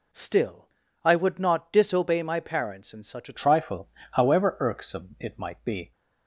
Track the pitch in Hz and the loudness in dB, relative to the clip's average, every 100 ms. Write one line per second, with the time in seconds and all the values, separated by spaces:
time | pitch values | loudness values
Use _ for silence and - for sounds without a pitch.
0 | _ - - 202 107 - _ _ _ _ | _ -4 0 2 0 -6 _ _ _ _
1 | 165 170 185 165 185 165 _ 208 208 180 | 2 4 2 0 0 0 _ 2 4 0
2 | 175 170 160 165 - 165 117 98 - 110 | 0 -2 -2 -6 -4 -6 -6 -8 -12 -10
3 | 107 123 - - 143 156 - 90 - _ | -10 -10 -12 -2 4 4 2 -10 -10 _
4 | - - 123 170 196 - 127 104 - 95 | -4 2 4 4 2 0 -4 -4 -8 -10
5 | 92 - 113 - 90 85 - 101 85 _ | -12 -10 -10 -8 -12 -8 -6 -6 -8 _
6 | _ _ | _ _